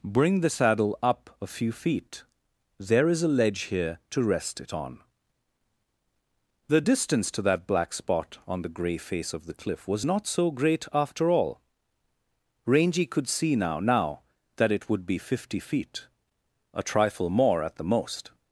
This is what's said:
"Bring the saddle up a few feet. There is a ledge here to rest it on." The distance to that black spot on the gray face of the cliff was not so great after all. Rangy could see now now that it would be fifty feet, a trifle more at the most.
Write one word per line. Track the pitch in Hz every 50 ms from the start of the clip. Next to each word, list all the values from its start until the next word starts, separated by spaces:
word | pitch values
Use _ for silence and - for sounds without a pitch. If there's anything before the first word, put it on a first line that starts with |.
| -
"Bring | 101 101 123 147 175 196 190
the | 165 156
saddle | - - 135 113 110 104 107 104 104 - -
up | 123 123 _ _ - _ _
a | 101
few | - - - 117 113
feet. | 117 - - 170 156 98 - _ - - - _ _ _ _ _ _ _ _ _ _ _
There | 98 95 113 120 147
is | 170 175 160
a | 170
ledge | 160 147 123 113 107 101 - - - 104
here | 90 85 80 85 - _ _
to | - 139 123
rest | 107 92 - - - - -
it | 67 - -
on." | 78 69 65 62 - _ _ _ _ _ _ _ _ _ _ _ _ _ _ _ _ _ _ _ _ _ _ _ _ _ _ _ _ _ _ _ _ _ -
The | 143 160
distance | 143 202 269 - - - 151 120 95 -
to | - -
that | 98 98 92 87 90
black | - 101 87 85 -
spot | - - - - 92 82 78 _ - - _
on | - 92 92
the | 85 85 80
gray | 87 85 87 85
face | 78 - - 98 87 82 - -
of | 80 80
the | 82 80
cliff | - - 107 87 - - -
was | 98 104 113
not | 151 190 208 -
so | - - - 175 170
great | 147 120 139 160 160 156 - - -
after | 147 147 139 - - 160 170
all. | 175 151 95 69 - _ _ _ _ _ _ _ _ _ _ _ _ _ _ _ _ _ _ _ _ _ _
Rangy | 117 127 151 165 180 160 180 170
could | - - - 135
see | - - - 165 160 143
now | 110 95 82 78 76
now | 92 117 123 113 92 73 73 - _ _ _ _ _ _ _
that | - 113 107
it | 104 98 -
would | - 110 95 90
be | 90 92
fifty | 85 - - 131 120 - _ - 95
feet, | - - - 135 - _ - - - _ _ _ _ _ _ _ _ _ _ _ _ _ _
a | - -
trifle | - - 107 107 104 - - 92 85
more | 90 117 135 120 90 82 76
at | 80 _
the | - 78 90
most. | 113 113 - - - - - - _ _ _ _